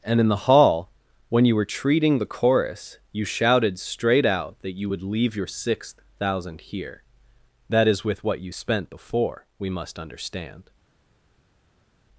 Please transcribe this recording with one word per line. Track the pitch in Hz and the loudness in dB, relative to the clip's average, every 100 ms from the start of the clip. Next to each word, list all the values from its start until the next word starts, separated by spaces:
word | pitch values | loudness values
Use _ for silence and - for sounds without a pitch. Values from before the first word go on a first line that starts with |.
And | - 117 | 2 2
in | 110 | 4
the | 101 - | 2 6
hall, | 139 127 82 87 _ _ _ _ | 8 8 4 -6 _ _ _ _
when | 117 | 4
you | 123 | 4
were | 107 | 4
treating | 104 - 139 160 156 139 | 0 -2 0 2 2 0
the | |
chorus, | 104 - 123 127 76 - - - _ | -2 0 2 4 0 -8 -16 -20 _
you | 104 | -8
shouted | 104 - 117 127 110 92 | -6 0 2 2 2 -4
straight | - - 117 131 | -12 -2 2 4
out | 123 92 73 - | 2 0 -4 -10
that | 98 | -10
you | 92 101 | -6 -6
would | 95 | -4
leave | 95 110 120 107 | -4 -2 -2 -2
your | 90 | -8
sixth | - 120 107 - - _ _ | -6 -4 -4 -6 -20 _ _
thousand | 98 95 87 80 | -4 -4 -6 -14
here, | - 98 73 - _ _ _ _ _ _ _ | -12 -10 -10 -14 _ _ _ _ _ _ _
that | 113 110 | 4 4
is | 101 | 2
with | 110 95 | -2 -4
what | 107 76 | -4 -6
you | 90 | -8
spent | - - 110 82 | -10 -4 -4 -4
before, | - - 117 107 - _ _ | -16 -6 -2 -2 -6 _ _
we | 95 | -6
must | 92 78 - | -6 -8 -12
understand. | 80 62 - 92 78 - - _ _ _ _ _ _ _ _ _ _ _ _ _ _ | -14 -12 -12 -10 -12 -16 -20 _ _ _ _ _ _ _ _ _ _ _ _ _ _